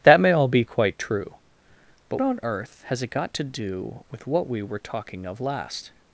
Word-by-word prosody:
That 150 - +13
may 185 0 +8
all 150 -6 +6
be 125 -2 +5
quite - - +1
true, - - -3 0.7
but - - -1
on 260 -2 +2
earth 110 0 -4
has 130 -1 -3
it 120 - -5
got 140 - -3
to 155 - -1
do 105 -9 -7
with - - -14
what 160 +1 +1
we 115 -4 -3
were 105 +1 -6
talking 100 -4 -9
of 90 +6 -9
last?" 140 +2 -5
125 Hz, 205 wpm, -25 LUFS, 105-145 Hz, 0.7 s, That